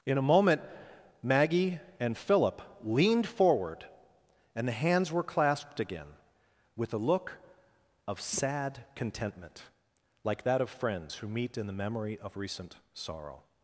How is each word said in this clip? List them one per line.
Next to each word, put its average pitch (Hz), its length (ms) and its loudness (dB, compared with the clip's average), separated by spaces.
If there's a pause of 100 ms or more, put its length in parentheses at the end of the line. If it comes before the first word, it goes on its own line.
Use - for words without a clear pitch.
In 135 120 2
a 135 40 4
moment 160 400 6 (600)
Maggie 160 580 4 (200)
and 117 180 0
Philip 151 440 2 (220)
leaned 190 440 4
forward, 127 580 2 (680)
and 117 120 -2
the 123 40 -2
hands 165 400 0
were 165 120 -2
clasped - 560 0
again, 87 280 -6 (680)
with 113 180 -4
a 110 40 -2
look 160 400 0 (720)
of 101 140 -6
sad 139 640 -4 (100)
contentment, 101 680 -6 (600)
like 107 200 -2
that 131 180 2
of 117 80 -2
friends 92 460 -6
who 107 120 -10
meet 120 300 -4
in 107 80 -6
the 101 60 -6
memory 107 460 -6
of 98 200 -12
recent 95 400 -10 (160)
sorrow. 73 500 -12 (200)